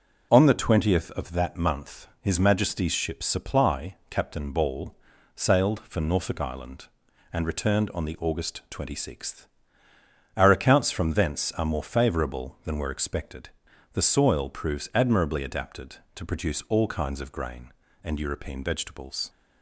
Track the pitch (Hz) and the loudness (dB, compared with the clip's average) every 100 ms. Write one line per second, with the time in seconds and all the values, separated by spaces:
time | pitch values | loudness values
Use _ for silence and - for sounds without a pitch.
0 | _ _ _ 120 151 - - 107 104 87 | _ _ _ 8 8 4 4 4 6 2
1 | - - - 87 87 - 85 71 - - | 2 -8 -4 -2 -2 0 0 0 -8 -18
2 | - _ 104 90 98 98 101 - 87 - | -20 _ -2 2 4 4 0 0 -2 -2
3 | - - - - - 135 123 67 85 - | -6 -8 -4 -4 0 2 2 0 -6 -14
4 | _ - - 80 71 73 73 67 95 - | _ -6 -4 -6 -4 0 0 -2 -10 -14
5 | _ _ _ - - 92 95 107 - - | _ _ _ -6 2 4 4 -2 -6 -4
6 | 78 90 - 73 67 65 64 69 - _ | 0 0 -2 -6 -6 -8 -12 -16 -20 _
7 | _ _ _ 85 82 - 110 104 107 85 | _ _ _ -4 -4 -2 0 0 0 -2
8 | 78 78 82 78 80 - _ - 71 73 | -6 -2 -2 -2 -6 -10 _ -12 -10 -8
9 | - 60 - - - _ _ _ _ _ | -12 -12 -14 -14 -20 _ _ _ _ _
10 | _ _ _ - 95 95 127 139 - - | _ _ _ 6 6 8 6 4 4 -2
11 | 80 82 80 71 - - 80 78 - 117 | 0 2 2 0 -8 -2 0 -2 -2 2
12 | 120 82 73 65 65 - - 76 71 67 | 2 2 -2 -4 -10 -10 -6 -4 -4 -4
13 | - 82 - 67 - _ _ _ _ - | -4 -6 -6 -16 -18 _ _ _ _ -2
14 | - - 143 78 67 - 82 71 - 113 | 0 4 4 2 -2 -4 -4 -4 -2 0
15 | 127 107 80 73 67 73 67 - 65 - | 2 2 2 -2 -4 -8 -8 -14 -16 -18
16 | _ - 87 78 85 73 - 110 110 - | _ -16 -8 -4 -4 -6 -2 0 0 -2
17 | 69 69 67 - 62 62 62 _ _ _ | -4 -6 -8 -8 -8 -10 -18 _ _ _
18 | - 73 73 71 - 67 67 80 - - | -6 -4 -4 -6 -8 -8 -6 -6 -6 -12
19 | 67 - - _ _ _ | -12 -10 -12 _ _ _